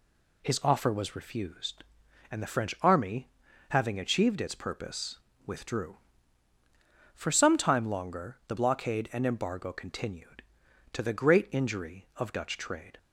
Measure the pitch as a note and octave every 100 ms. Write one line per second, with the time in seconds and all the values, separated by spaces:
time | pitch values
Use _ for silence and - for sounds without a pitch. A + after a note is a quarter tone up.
0 | _ _ _ _ - C3 C#3 C3+ B2+ G#2
1 | G2 F#2+ - A#2 F#2 - - - - _
2 | _ _ - A2 G#2 - G#2+ - F3 F#3
3 | F#2+ A#2 - _ _ - _ C3+ A#2 G2
4 | F2+ - A#3 G3 F2 - G2 - - -
5 | - - _ _ - F2+ - A2+ F2+ -
6 | _ _ _ _ _ _ _ _ _ _
7 | - _ E3 - D4+ E4 - C3 A2 G2
8 | F2+ F2 F#2 - - A2+ A#2+ C3 B2+ A2
9 | A2+ A#2+ B2+ A#2 F#2+ F#2 F#2 - F#2 -
10 | A#2 F2 - - _ _ _ _ _ -
11 | A2+ G#2 C3+ F3+ - C3+ B2+ G#2 E2 F#2
12 | - - A2+ F#2+ E2 - - E2+ D2 -
13 | _